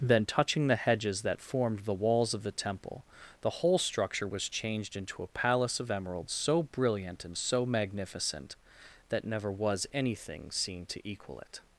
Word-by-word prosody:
Then 120 -5 +6
touching 150 +4 +3
the 125 - +7
hedges 110 -4 +2
that - - -2
formed 120 -6 0
the 105 - 0
walls 115 +3 +3
of 110 - -4
the 100 - -4
temple, 100 -1 -6 0.4
the - - +2
whole 175 +2 +6
structure 130 - 0
was 95 -2 -2
changed 110 -3 -3
into 95 -1 -7
a - - -10
palace 125 0 +3
of 120 - -4
emeralds 90 -4 -4
so 155 +1 +3
brilliant 100 -9 -1
and 85 0 -12
so 125 +8 +2
magnificent, 100 -5 -2 0.5
that - - -1
never 110 -2 -2
was 100 -2 0
anything 130 -6 -3
seen 90 -3 -1
to - - -8
equal 100 -1 -10
it. - - -13
110 Hz, 175 wpm, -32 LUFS, 100-125 Hz, 0.5 s, the